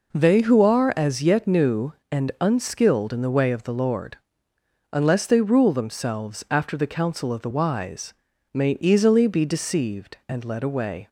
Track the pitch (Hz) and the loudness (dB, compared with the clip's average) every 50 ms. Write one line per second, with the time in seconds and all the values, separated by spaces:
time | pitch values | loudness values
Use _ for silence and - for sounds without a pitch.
0 | _ _ - 151 156 165 190 220 226 220 247 220 196 208 226 247 262 262 - - | _ _ -2 2 4 4 4 4 4 4 6 6 6 6 4 2 2 0 0 0
1 | 151 147 131 123 143 165 196 226 220 202 185 175 147 127 113 107 117 151 - _ | -2 -2 -2 0 2 2 2 2 2 0 2 2 2 2 2 -2 -4 -6 -10 _
2 | _ _ 147 143 135 131 - _ - 196 233 247 - - - - 240 208 143 107 | _ _ -4 -4 -4 -4 -4 _ 0 0 0 0 -2 -6 -2 2 2 2 4 2
3 | 104 110 123 117 127 127 127 139 135 127 123 110 - - 120 120 131 131 120 95 | -2 -4 -4 -4 -4 0 0 2 2 2 0 -2 -6 -6 -4 -2 -2 -2 -2 -4
4 | 87 - - _ _ _ _ _ _ _ _ _ _ _ _ _ _ _ - 143 | -6 -12 -18 _ _ _ _ _ _ _ _ _ _ _ _ _ _ _ -4 0
5 | 147 151 170 208 - - 240 233 220 196 240 269 262 208 139 127 110 110 - - | 2 2 2 2 2 2 2 2 4 4 4 4 4 4 2 0 -4 -6 -8 -6
6 | - 123 110 107 110 104 101 - - _ 151 143 151 - - 143 147 143 - 165 | -6 -4 -4 -6 -8 -10 -12 -14 -6 _ -2 -2 -2 -4 -4 -6 -6 -4 -2 -4
7 | 165 170 160 - - 123 117 113 - 120 117 143 165 165 139 107 92 95 98 - | -4 -4 -4 -6 -6 -6 -6 -6 -6 -6 -4 -2 -2 -2 -2 -4 -6 -8 -10 -14
8 | - - _ _ _ _ _ _ _ _ - 131 139 139 139 - - 180 202 208 | -14 -16 _ _ _ _ _ _ _ _ -4 -2 0 0 -2 0 2 2 4 4
9 | 208 220 220 233 233 226 180 165 156 143 165 151 - - - 165 127 110 101 98 | 4 4 4 4 2 2 2 0 0 0 -2 -6 -4 -4 -2 -2 -2 -2 -6 -8
10 | 101 _ - _ _ - 131 123 117 117 110 117 131 139 139 131 113 104 90 87 | -12 _ -20 _ _ -10 -8 -8 -6 -6 -6 -6 -6 -4 -4 -4 -4 -4 -8 -10
11 | 95 _ | -12 _